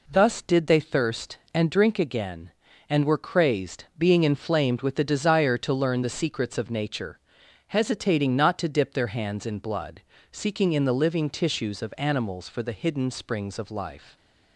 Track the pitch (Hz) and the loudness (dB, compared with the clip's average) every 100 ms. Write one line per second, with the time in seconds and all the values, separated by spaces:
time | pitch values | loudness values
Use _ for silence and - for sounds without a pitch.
0 | - 190 220 - - 170 160 160 - 147 | 0 4 4 2 2 2 6 2 4 0
1 | 117 117 - - _ 165 165 190 220 214 | 0 -2 -10 -16 _ 0 2 4 4 2
2 | 143 120 98 85 90 _ _ - _ 147 | -2 -4 -6 -10 -16 _ _ -20 _ 0
3 | 143 151 - 185 156 104 92 - - - | 2 0 0 2 2 2 -4 -12 -20 0
4 | 175 175 151 143 - 160 135 123 135 143 | 4 6 4 2 0 0 2 0 -2 -2
5 | 139 143 160 160 143 120 - 135 135 127 | 0 2 4 4 2 0 0 0 0 0
6 | 123 - 160 - 123 - 104 113 107 - | -2 -4 -6 -2 -4 -4 -4 -4 -6 -8
7 | 87 - _ _ _ _ _ 202 226 208 | -10 -12 _ _ _ _ _ -2 0 -2
8 | 202 156 139 127 156 - 165 147 139 - | 0 2 2 4 2 0 -2 0 0 -2
9 | 117 117 104 104 113 104 110 101 80 80 | -2 -2 -4 -4 -6 -8 -6 -6 -8 -16
10 | _ _ _ - 208 202 190 151 135 127 | _ _ _ -6 -6 0 0 2 2 2
11 | 160 165 147 - 165 - 107 101 110 - | 0 0 -4 -2 -2 -2 -6 -6 -10 -4
12 | 143 143 110 90 - - 113 101 170 147 | -2 -2 -2 -8 -10 -8 -8 -4 -4 -2
13 | 127 - - 107 101 98 104 104 87 71 | -4 -6 -6 -6 -4 -8 -8 -8 -8 -12
14 | - _ _ _ _ | -20 _ _ _ _